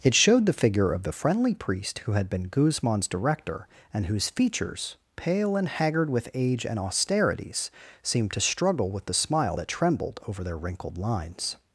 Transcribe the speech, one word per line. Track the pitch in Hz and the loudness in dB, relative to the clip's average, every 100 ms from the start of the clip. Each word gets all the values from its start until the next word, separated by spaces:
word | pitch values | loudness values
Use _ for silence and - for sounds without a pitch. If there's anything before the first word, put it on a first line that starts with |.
It | 135 | 6
showed | - - 247 208 | 6 6 6 6
the | - | 4
figure | 120 101 95 | 2 4 2
of | 90 | 2
the | 110 | -4
friendly | - 143 214 247 | -2 0 2 0
priest | 196 - 95 101 - | 0 -2 -4 -4 -8
who | - | -2
had | 104 95 | 0 0
been | 95 92 | -4 -2
Guzman's | 135 156 151 123 107 - | 2 2 2 0 0 -2
director, | 90 127 156 101 80 - - _ | -2 -2 -2 -4 -10 -12 -20 _
and | 107 | -4
whose | 90 104 - | 0 -2 -2
features, | - 254 - - 85 - - _ - | 0 0 0 -6 -6 -12 -12 _ -8
pale | 160 190 208 196 | -2 0 0 0
and | 180 | -2
haggard | - 156 160 156 | 0 0 2 2
with | 120 - | 0 -2
age | 131 127 123 | -2 0 0
and | - 110 | -2 -4
austerities, | 95 - - 202 160 - 98 - - - - - | -2 -4 0 2 2 0 -6 -8 -8 -12 -20 -12
seemed | - 123 107 | -2 0 0
to | - | 0
struggle | - - 180 165 95 | -2 0 0 2 0
with | 98 - | -2 -2
the | |
smile | 101 - 156 117 | -2 0 0 0
that | 82 80 | -2 -6
trembled | - 175 123 80 - - | 0 2 2 -2 -6 -10
over | 92 | -6
their | 90 80 | -6 -4
wrinkled | 87 90 82 87 | -6 -6 -8 -4
lines. | 104 107 80 92 - - _ | -2 -2 -4 -8 -10 -10 _